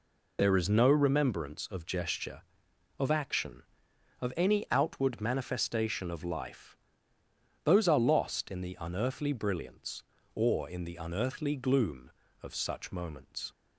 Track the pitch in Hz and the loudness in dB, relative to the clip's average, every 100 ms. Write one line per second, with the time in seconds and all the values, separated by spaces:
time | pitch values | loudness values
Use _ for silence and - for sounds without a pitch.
0 | _ _ _ - 101 95 87 107 127 147 | _ _ _ 2 4 4 4 6 6 6
1 | 139 143 139 87 71 76 - 92 80 90 | 4 4 2 0 -6 -10 -8 -8 -4 -4
2 | 85 - - 69 _ _ _ _ _ _ | -4 -6 -8 -12 _ _ _ _ _ _
3 | 135 151 139 - - 60 _ _ _ _ | -2 -2 -2 -6 -6 -12 _ _ _ _
4 | _ _ 123 160 185 208 - 123 160 - | _ _ -4 0 2 2 2 2 2 2
5 | 135 117 107 131 - 127 - 113 110 - | 0 0 0 0 -2 -4 -2 0 0 -2
6 | 87 85 87 80 62 - - - _ _ | -4 -4 -4 -4 -6 -12 -20 -20 _ _
7 | _ _ _ _ _ _ - 202 185 143 | _ _ _ _ _ _ 4 4 6 4
8 | 120 151 - - - 92 90 90 85 90 | 6 2 0 -8 -6 -6 -6 -6 -4 -2
9 | 123 - 147 123 104 90 64 - - - | -2 -2 -4 -2 0 -2 -4 -12 -12 -12
10 | _ _ _ - 117 90 73 87 87 85 | _ _ _ 0 2 2 -2 -6 -6 -6
11 | 85 90 127 - 147 143 127 135 98 67 | -4 -2 -2 -2 -4 -2 2 2 2 -4
12 | 64 _ _ _ 71 - - 69 - 90 | -16 _ _ _ -12 -8 -6 -6 -6 -6
13 | 85 71 67 - - _ _ | -6 -8 -12 -12 -12 _ _